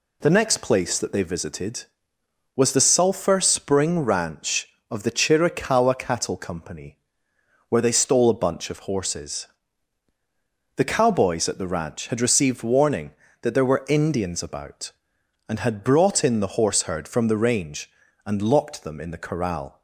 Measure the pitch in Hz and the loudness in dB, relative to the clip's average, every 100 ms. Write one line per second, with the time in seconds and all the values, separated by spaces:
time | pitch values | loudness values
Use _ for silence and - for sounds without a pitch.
0 | _ _ 151 196 226 - - 107 87 - | _ _ 2 2 2 -4 0 0 0 -4
1 | - 101 87 87 80 - 95 123 - _ | -4 -4 -2 -4 -6 -8 -10 -10 -16 _
2 | _ _ _ _ _ - 131 135 - - | _ _ _ _ _ 0 2 4 2 4
3 | 185 190 - 190 - - - 143 151 175 | 2 0 0 2 2 -2 2 2 4 0
4 | 123 95 82 78 - - - _ _ 120 | 2 0 0 -6 -4 -4 -6 _ _ -4
5 | 113 - - 156 170 170 - 127 127 123 | -4 -2 2 4 4 -2 0 4 4 0
6 | - 120 - 92 - 87 - 82 71 _ | -2 -4 -4 -6 -8 -10 -12 -14 -16 _
7 | _ _ _ _ _ _ _ 117 117 - | _ _ _ _ _ _ _ 2 2 0
8 | - 131 120 107 87 82 - 90 - 98 | 2 4 6 4 0 -2 -10 -10 -4 -4
9 | - 80 71 - - _ _ _ _ _ | -4 -8 -8 -12 -12 _ _ _ _ _
10 | _ _ _ _ _ _ _ - 131 - | _ _ _ _ _ _ _ -2 -2 2
11 | 226 175 95 85 - - 92 90 76 - | 2 4 2 2 -4 -4 -4 -4 -4 -10
12 | - 117 120 - 139 117 117 127 147 107 | -8 -2 2 2 2 -2 0 2 2 0
13 | 73 _ _ _ 120 123 127 131 - 151 | -8 _ _ _ -2 2 2 0 2 2
14 | 156 131 90 85 85 71 71 - - _ | 2 0 -2 -6 -8 -10 -12 -14 -16 _
15 | _ _ _ _ - 110 127 104 110 143 | _ _ _ _ -10 -2 -2 -2 2 4
16 | 196 - 147 113 98 - 107 - - 80 | 4 2 0 0 -2 0 0 0 -2 -6
17 | 76 123 113 110 117 113 78 76 - _ | -4 -2 0 2 2 0 -4 -12 -14 _
18 | _ _ 101 101 104 143 - - 82 76 | _ _ -6 -2 2 2 2 -12 -12 -10
19 | 85 82 - 87 87 82 69 _ | -10 -10 -8 -4 -4 -4 -8 _